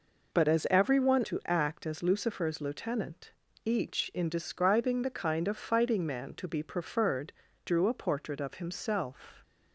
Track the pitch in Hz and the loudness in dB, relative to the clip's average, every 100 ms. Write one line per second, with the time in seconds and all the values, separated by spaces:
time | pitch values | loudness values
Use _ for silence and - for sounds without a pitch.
0 | _ _ _ 175 147 160 - 185 208 269 | _ _ _ 2 4 2 4 4 4 4
1 | 262 262 - - - 175 151 - 160 151 | 4 2 2 -2 0 0 0 -2 -8 -2
2 | 175 202 233 - 160 156 143 147 226 240 | 0 2 0 -2 -4 -2 -4 -4 -4 -4
3 | 143 165 - _ _ _ 220 233 - - | -4 -8 -20 _ _ _ -2 0 0 -4
4 | - 180 170 170 - - 180 220 240 247 | -4 -2 0 -2 -6 0 4 4 2 0
5 | 254 - 165 160 175 214 - 226 233 208 | -2 -2 0 0 0 -4 0 2 2 0
6 | 165 123 135 156 170 151 156 180 - - | -2 -4 -6 -8 -4 -4 -4 -6 -4 0
7 | 208 131 151 _ _ _ - 170 196 254 | 2 0 -6 _ _ _ 0 2 2 0
8 | - 143 - 139 139 - 170 - - 208 | -2 -2 -2 -4 -4 -4 -6 -4 -2 0
9 | 131 - - - _ _ _ | -2 -6 -20 -20 _ _ _